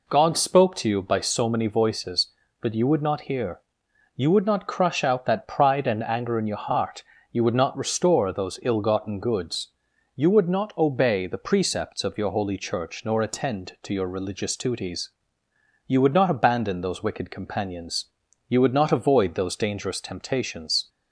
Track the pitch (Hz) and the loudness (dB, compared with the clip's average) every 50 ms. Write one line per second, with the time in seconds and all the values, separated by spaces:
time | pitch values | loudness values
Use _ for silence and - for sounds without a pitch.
0 | _ _ - 143 156 170 151 - - - - 185 190 185 - - - 113 104 98 | _ _ 4 4 4 4 2 0 -4 4 6 6 6 6 2 -2 0 0 0 0
1 | 90 - 101 95 - - - - 120 113 117 117 113 107 - 113 113 110 104 - | 2 0 0 0 0 -2 0 0 0 0 0 0 -2 0 2 2 2 2 0 -4
2 | - 90 90 - - _ _ _ _ _ _ _ - 117 104 110 120 135 156 151 | -8 -6 -4 -4 -4 _ _ _ _ _ _ _ -6 -4 0 0 2 2 2 0
3 | 147 151 151 147 - - 139 127 110 90 82 - _ _ _ _ _ _ _ _ | 0 -4 -4 -4 -4 -6 -4 -4 -4 -6 -8 -12 _ _ _ _ _ _ _ _
4 | _ _ _ - 123 151 180 214 185 220 208 190 - - - - 185 170 - - | _ _ _ -2 2 4 4 4 4 2 -2 -2 -4 -8 0 0 0 0 2 0
5 | - 139 127 127 - - 113 104 - - - - 143 135 135 143 139 135 107 110 | 0 0 0 0 0 -2 -2 -2 -2 -8 2 4 4 4 4 2 0 -2 -2 -2
6 | 113 113 113 120 123 120 117 113 110 107 104 - - - 131 131 98 - - - | -2 -2 -4 -4 -2 -2 -2 -2 -2 -2 -4 -6 -4 -2 -2 -2 -2 -4 -8 -18
7 | _ _ _ _ _ _ - 117 113 117 113 127 131 139 - 139 123 - - - | _ _ _ _ _ _ 0 2 2 2 4 2 2 0 0 -6 -6 -4 -2 0
8 | - 180 175 135 104 92 90 - 95 92 - - - - 117 107 101 110 107 104 | 4 4 4 4 2 0 -2 -2 -4 -4 -6 -4 -2 0 0 2 2 2 2 2
9 | - 107 104 98 101 120 117 95 85 80 - - - _ _ _ _ _ _ _ | 0 -4 -8 -4 -2 -2 -2 -2 -4 -6 -8 -10 -10 _ _ _ _ _ _ _
10 | _ _ _ - 135 180 208 220 175 170 180 190 208 214 - - 160 151 131 123 | _ _ _ 0 0 4 4 4 2 2 -2 -4 -4 -6 0 0 0 0 2 2
11 | 135 123 107 95 92 87 - - _ - 196 202 175 - - 87 80 - _ - | 2 2 2 0 0 -4 -6 -8 _ 0 2 2 2 0 -2 -4 -4 -6 _ -6
12 | - 98 - - 104 98 90 107 104 98 98 90 - - - 92 82 - - - | -6 -6 -4 -2 -4 0 0 0 0 0 -4 -6 -4 -6 -4 -4 -4 -8 -10 -8
13 | - 107 110 110 110 104 - - - 139 113 95 90 - - _ - - 104 98 | -4 -2 0 0 0 -2 -4 -4 -4 -4 -4 -6 -8 -12 -18 _ -8 -6 -4 -4
14 | 95 92 92 95 95 104 95 - 104 - - - - 127 120 - 98 90 87 - | -2 -4 -4 -6 -6 -8 -6 -6 -6 -6 -6 -4 -4 -4 -4 -2 -6 -6 -6 -8
15 | - - _ _ _ _ _ _ _ _ _ _ _ _ _ _ _ - 131 131 | -10 -12 _ _ _ _ _ _ _ _ _ _ _ _ _ _ _ 0 2 4
16 | 131 139 139 180 196 180 156 110 - 123 120 120 110 101 92 90 87 92 87 - | 4 6 6 4 4 4 2 4 4 4 4 2 0 -2 -2 -2 -4 -4 -4 -2
17 | - 107 - - 98 - - - 92 - - 110 101 95 90 87 85 85 - - | -4 -4 -4 -4 -10 -10 -8 -12 -10 -6 -6 -6 -4 -4 -8 -10 -8 -6 -8 -8
18 | - _ _ _ _ _ _ _ _ _ 120 127 127 127 120 143 151 151 165 127 | -8 _ _ _ _ _ _ _ _ _ 2 4 4 4 4 2 2 2 0 0
19 | - 143 139 123 101 90 85 - 92 90 - - 110 104 104 95 - 98 87 - | 2 4 4 4 4 2 0 -2 -4 -4 -2 -2 -2 -2 -2 -4 -6 -6 -6 -8
20 | - - 92 90 - - - 131 113 - - - 80 - - - - _ _ _ | -10 -10 -12 -12 -6 -4 -2 -2 -2 -4 -8 -12 -6 -4 -4 -4 -4 _ _ _
21 | _ _ | _ _